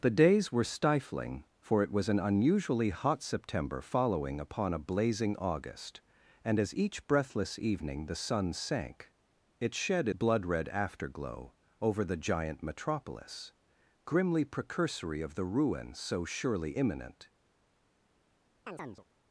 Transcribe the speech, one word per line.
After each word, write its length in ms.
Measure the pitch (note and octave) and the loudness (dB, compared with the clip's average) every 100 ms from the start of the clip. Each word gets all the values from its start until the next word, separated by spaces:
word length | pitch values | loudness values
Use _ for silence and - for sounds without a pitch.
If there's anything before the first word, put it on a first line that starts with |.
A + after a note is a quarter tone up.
The 80 | B2+ | 4
days 420 | G#2+ E3 G#3 G3 | 8 8 8 4
were 120 | A#2+ | 0
stifling, 800 | A2 - D#3 D3 - C2+ A#1+ C2+ - _ | 0 2 2 2 0 -6 -6 -8 -12 _
for 240 | - G#2+ | 2 4
it 80 | G2+ | 4
was 180 | G2+ G2 | 2 4
an 100 | G2+ | 2
unusually 720 | G2 G2+ C3 G#3 - A#2+ A2 | 4 4 6 4 2 0 0
hot 320 | - C3+ D#3 | 0 0 0
September 600 | - G#2+ - E2+ C#2+ C2 | -2 -6 -2 -2 -2 -4
following 580 | - B2 B2+ F2 C#2 C#2+ | -2 0 2 0 -2 -4
upon 340 | D2 - G2 | -6 -4 -2
a 60 | E2 | -2
blazing 580 | D2 F#2 A#2 G#2 G#2+ G#2 | -2 0 0 0 -2 0
August, 640 | F#2 D#2 B1 - - - _ _ _ _ | -2 -4 -6 -14 -16 -16 _ _ _ _
and 140 | A2+ G#2+ | 0 2
as 160 | G2+ | 2
each 320 | - G3+ - | 0 -2 -2
breathless 540 | - C#3+ C3+ G#2+ F#2+ - | 2 2 2 -2 -4 -2
evening 480 | A2 F#2+ D#2 C#2 D#2 | -2 0 -2 -4 -6
the 80 | |
sun 380 | E2+ - A2+ F#2 | -6 -2 0 0
sank, 580 | E2 - C#3 C2 - - _ _ _ _ _ | -2 -4 -4 -4 -12 -20 _ _ _ _ _
it 160 | A#2 | -4
shed 340 | - - F#3 A#2 | -4 -2 0 0
blood 340 | F2+ A2+ A2+ | 2 2 2
red 220 | F2 E2 D#2+ | 2 0 0
afterglow 840 | G2+ G2+ - C#2+ C#2 C2+ A#1 C2 _ _ _ | -2 -4 -4 -8 -6 -8 -8 -14 _ _ _
over 220 | A2 G#2 | 0 2
the 140 | F2+ F2 | 0 -2
giant 460 | E2 E2+ D#2+ D2 | 0 0 0 -4
metropolis, 880 | D#2 - - D3+ - A1+ - - - _ _ _ _ _ | -6 -6 -4 -4 -6 -14 -14 -14 -14 _ _ _ _ _
grimly 380 | - E3+ F#3 E3 | 0 2 4 2
precursory 800 | C#3 - - - E3+ - F2 D2+ | 0 -4 -4 -2 -2 -2 -4 -4
of 140 | D#2 | -4
the 100 | D2+ | -2
ruin 500 | F2+ A2+ D3 D2 A#1+ | 0 2 2 0 -6
so 300 | B1+ - F#2+ | -10 -4 -2
surely 480 | E2+ - C3+ G2+ D#2 | -2 -4 -2 0 -2
imminent. 580 | C#2+ C3 C#2 B1 - - _ _ _ _ _ _ _ _ _ _ _ _ _ A#3+ E3+ D3 F2+ - _ _ | 0 0 0 -8 -16 -20 _ _ _ _ _ _ _ _ _ _ _ _ _ -14 -12 -12 -14 -20 _ _